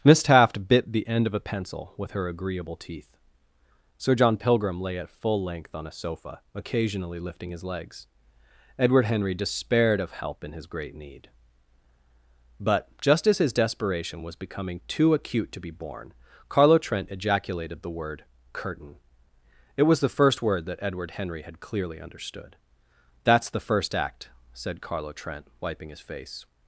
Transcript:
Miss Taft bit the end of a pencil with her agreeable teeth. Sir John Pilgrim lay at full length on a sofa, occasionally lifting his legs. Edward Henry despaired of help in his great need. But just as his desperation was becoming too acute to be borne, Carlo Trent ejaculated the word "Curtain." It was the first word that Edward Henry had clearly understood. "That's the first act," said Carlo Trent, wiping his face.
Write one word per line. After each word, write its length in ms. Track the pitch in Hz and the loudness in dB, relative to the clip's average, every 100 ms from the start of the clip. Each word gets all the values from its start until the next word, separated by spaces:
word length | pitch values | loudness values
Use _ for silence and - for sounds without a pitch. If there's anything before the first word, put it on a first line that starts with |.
Miss 200 | 139 156 | 10 8
Taft 440 | - 135 117 104 95 | 8 8 8 2 2
bit 260 | 123 - | 2 4
the 140 | 110 110 | -4 0
end 200 | 113 110 | 0 0
of 80 | |
a 40 | 101 | -2
pencil 540 | - 101 95 76 76 | -6 -8 -8 -10 -12
with 180 | - 98 | -10 -8
her 140 | 101 90 | -4 -6
agreeable 480 | 85 95 92 82 | -4 -4 -4 -6
teeth. 420 | 82 - 80 - _ _ _ _ _ _ _ _ _ | -10 -10 -12 -14 _ _ _ _ _ _ _ _ _
Sir 160 | - | 0
John 200 | 123 120 | 6 6
Pilgrim 460 | 110 123 120 101 87 | 4 2 2 2 -4
lay 160 | 92 90 | -6 -6
at 140 | 85 | -10
full 320 | _ 113 107 | _ -2 0
length 320 | 90 85 78 | -2 -6 -10
on 100 | 80 | -10
a 60 | 80 | -10
sofa, 480 | - 85 80 73 - _ | -8 -8 -8 -12 -16 _
occasionally 640 | 101 - 120 113 98 87 87 | -14 -4 -2 -2 -2 -6 -8
lifting 320 | 87 - 87 | -10 -10 -10
his 120 | 87 | -8
legs. 440 | 92 90 85 - - _ _ _ _ _ _ - | -8 -8 -10 -18 -20 _ _ _ _ _ _ 0
Edward 260 | 123 131 | 4 4
Henry 300 | 110 110 98 | 4 0 0
despaired 680 | 92 101 - - 120 117 104 | -2 -4 -6 0 2 4 2
of 120 | 90 | -2
help 300 | - 76 71 | -8 -10 -8
in 100 | 76 | -12
his 120 | 78 | -12
great 300 | 73 82 71 | -10 -10 -10
need. 320 | 71 73 67 - _ _ _ _ _ _ _ _ _ _ _ _ _ | -12 -16 -18 -20 _ _ _ _ _ _ _ _ _ _ _ _ _
But 260 | 101 101 - - | 0 0 -2 -2
just 260 | 139 156 214 | 2 4 4
as 120 | 202 | 2
his 140 | 147 | 2
desperation 680 | 120 113 - 101 87 82 85 | 2 0 0 -2 -2 -4 -8
was 140 | 82 - | -12 -10
becoming 420 | 92 - 95 90 - | -12 -8 -6 -8 -8
too 280 | - 160 | 2 4
acute 360 | 156 - 117 92 | 4 0 -2 -2
to 100 | 95 | -8
be 100 | 87 | -12
borne, 420 | 78 78 58 - _ - - _ | -10 -12 -10 -14 _ -20 -20 _
Carlo 320 | - 147 160 | 6 8 6
Trent 320 | - 101 82 | 4 -4 -4
ejaculated 720 | 95 104 98 - 90 82 82 | -4 0 0 0 -6 -6 -8
the 80 | 90 | -8
word 320 | 82 78 73 - _ _ | -6 -8 -10 -16 _ _
"Curtain." 460 | - 101 73 73 71 _ _ _ _ _ _ _ - | -10 -8 -10 -14 -20 _ _ _ _ _ _ _ 2
It 60 | |
was 160 | 151 165 | 4 6
the 100 | 135 | 2
first 320 | - 139 - | 4 4 4
word 240 | 113 92 | 0 0
that 140 | 82 87 | -2 -6
Edward 300 | 101 90 87 | -6 -4 -8
Henry 320 | - 92 80 | -6 -6 -6
had 160 | 76 82 | -10 -16
clearly 400 | - 107 87 80 | -6 -4 -4 -8
understood. 560 | 80 - - 98 - - _ _ _ _ _ _ | -14 -14 -14 -14 -18 -20 _ _ _ _ _ _
"That's 240 | - 117 - | 4 4 2
the 120 | 107 | -8
first 320 | - 104 - | 0 -2 0
act," 360 | 95 71 _ - - - | -4 -4 _ -20 -20 -20
said 280 | - 92 82 | -10 -10 -8
Carlo 300 | - 82 76 | -6 -6 -6
Trent, 380 | - - 73 - _ | -10 -10 -12 -14 _
wiping 300 | 87 80 78 | -8 -8 -12
his 120 | 73 | -16
face. 440 | - 73 65 - - _ | -12 -12 -12 -16 -18 _